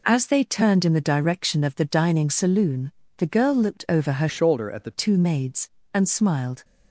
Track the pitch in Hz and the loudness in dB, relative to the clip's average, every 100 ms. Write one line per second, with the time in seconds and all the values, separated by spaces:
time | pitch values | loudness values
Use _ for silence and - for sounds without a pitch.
0 | - 247 - 277 - - 220 190 170 160 | 2 0 2 0 0 0 2 4 4 2
1 | 147 147 156 180 - 151 147 - 151 160 | 0 0 0 -2 -2 -2 -2 -2 -2 0
2 | 170 160 151 - 185 190 185 131 135 - | 2 0 0 0 0 2 0 -2 -8 -12
3 | - - 170 214 269 269 208 - - 165 | -20 -6 -2 0 2 2 -2 -4 -2 0
4 | 143 135 156 - 165 135 104 104 117 - | 0 -2 -2 0 0 2 -4 -10 -10 -6
5 | - 190 175 151 131 - - - _ 202 | 0 2 2 0 -4 -8 -14 -18 _ -2
6 | 190 - 208 143 127 127 - _ _ | -2 0 0 0 -4 -8 -16 _ _